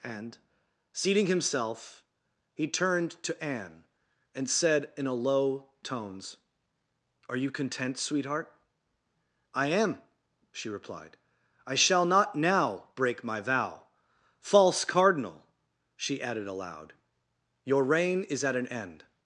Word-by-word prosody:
And, 115 -1 -11 0.5
seating 200 +2 +2
himself, 115 -11 -2 0.5
he 155 - -3
turned 175 0 0
to 165 - -5
Anne, 100 - -7 0.5
and 130 0 -5
said, 155 -4 +3
in 140 -1 -3
a 130 - -2
low 135 +2 0 0.2
tones, 100 -7 -9 0.9
"Are 125 - -4
you 135 +2 -2
content, 130 -2 -4
sweetheart?" 145 +3 -3 1.0
"I 135 +1 +1
am," 205 +8 +1 0.5
she - - -8
replied. - - -13 0.5
"I 130 +1 -5
shall 175 +6 +6
not 200 +3 +4
now 175 +4 +1
break 125 -2 -1
my 110 -2 -5
vow. 130 +2 -1 0.6
False 195 -3 +6
cardinal," 145 - +3 0.5
she 140 -1 -4
added 115 -5 -5
aloud, 90 -5 -11 0.7
"your 135 +1 +3
reign 175 +6 +2
is 140 -6 -4
at 135 -2 +1
an 125 0 -2
end." 95 -12 -10
135 Hz, 120 wpm, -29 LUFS, 120-170 Hz, 1.0 s, shall